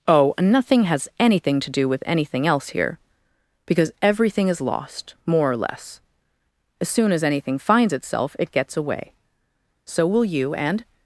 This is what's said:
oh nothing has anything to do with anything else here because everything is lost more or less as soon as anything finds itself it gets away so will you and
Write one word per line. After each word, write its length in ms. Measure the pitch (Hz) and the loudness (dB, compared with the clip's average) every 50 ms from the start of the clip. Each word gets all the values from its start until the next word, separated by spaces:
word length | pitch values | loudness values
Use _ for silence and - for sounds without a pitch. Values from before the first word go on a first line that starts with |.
| _ | _
oh 260 | - 165 147 139 139 - - | 4 6 6 6 4 2 2
nothing 440 | 180 190 233 269 254 - 269 240 214 | 2 4 4 2 2 2 2 2 4
has 240 | 170 160 139 - - _ - | 2 0 -2 -4 -8 _ 0
anything 400 | 233 240 208 170 - 143 143 139 | 2 2 2 2 0 0 -2 -2
to 100 | 131 139 | -2 -4
do 180 | 131 139 135 | -2 -2 0
with 160 | 131 131 131 - | 0 -2 -4 -4
anything 400 | - 170 160 147 - - 127 139 | -4 -2 -2 -2 -2 -4 -2 0
else 220 | 170 151 143 - - | 0 0 0 -2 -6
here 280 | - - 82 60 - _ _ _ _ _ _ _ _ _ _ _ _ _ _ | -4 -4 -4 -4 -4 _ _ _ _ _ _ _ _ _ _ _ _ _ _
because 240 | - 175 175 160 151 - _ | -2 0 0 0 -2 -2 _
everything 460 | - 202 208 214 226 214 - - 196 | 0 0 2 2 0 0 0 0 -2
is 140 | 185 175 - | -2 -2 -2
lost 520 | 135 120 - - 143 - - - - - - _ _ | -4 -4 -4 -4 -8 -10 -16 -16 -16 -16 -20 _ _
more 240 | 165 165 160 147 135 | 0 2 2 2 0
or 60 | 123 | 0
less 440 | 117 - - - - - - - - _ _ _ _ _ _ _ _ _ _ _ _ _ _ _ _ | -2 -4 -6 -6 -10 -18 -20 -20 -20 _ _ _ _ _ _ _ _ _ _ _ _ _ _ _ _
as 100 | 175 - | -6 -2
soon 220 | - - 226 208 | 0 0 2 2
as 120 | 180 160 160 | 0 0 0
anything 360 | 147 147 143 - - 131 139 | 0 -2 -2 -4 -4 -6 -4
finds 340 | - - 214 240 240 196 147 | 2 2 4 4 4 2 0
itself 420 | 135 - - - 110 120 143 - - | -4 -6 -6 -4 -4 -4 -4 -4 -6
it 120 | 143 - | -6 -2
gets 240 | - 135 135 - - | -2 -4 -4 -2 -6
away 380 | 160 151 147 104 - - - _ _ _ _ _ _ _ _ _ _ _ _ _ _ _ | -6 -4 -4 -6 -6 -8 -16 _ _ _ _ _ _ _ _ _ _ _ _ _ _ _
so 220 | - - - 165 | -6 -2 0 0
will 180 | 170 202 233 240 | 2 2 0 0
you 300 | 202 165 139 131 139 156 | 0 0 -2 -2 -2 -4
and 300 | - 147 147 185 220 - _ _ _ _ | -2 -2 -2 -2 -4 -6 _ _ _ _